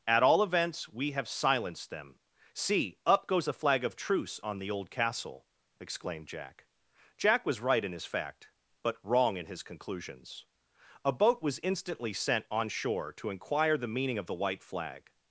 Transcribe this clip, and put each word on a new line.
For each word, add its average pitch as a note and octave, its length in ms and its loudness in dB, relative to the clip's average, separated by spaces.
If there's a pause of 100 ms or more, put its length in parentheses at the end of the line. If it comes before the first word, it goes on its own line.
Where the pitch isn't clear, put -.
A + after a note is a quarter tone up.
"At A#2 160 6
all D3+ 180 8
events, E3+ 480 0
we C#3 220 -4
have C3+ 180 -4
silenced A#2 600 0
them; D2 260 -12 (380)
see, D3 500 0
up F#3 220 6
goes F#3 200 2
a D3 60 -2
flag C#3 300 2
of A#2 120 -2
truce D3+ 440 -2
on G#2 180 -4
the G2 140 -6
old G2 180 -4
castle," A2+ 560 -4 (340)
exclaimed E2 480 -8
Jack. C#2+ 380 -12 (520)
Jack A3 280 2
was B2 140 0
right A#2+ 260 2
in F#2+ 60 -4
his E2+ 160 -8
fact D#2 420 -6 (320)
but A#2 220 -2
wrong A2+ 340 2
in E2+ 80 -6
his F2 160 -10
conclusions. - 880 -10 (580)
A C#3 60 4
boat G#3 320 4
was C#3+ 160 0
instantly E3+ 540 -4
sent A2+ 360 0
on A2 180 0
shore F#2 460 -2
to - 160 -6
inquire D3 480 0
the A#2+ 100 -4
meaning B2+ 300 -2
of F#2+ 80 -4
the G2 80 -4
white F#2+ 300 -2
flag. D#2 480 -8 (200)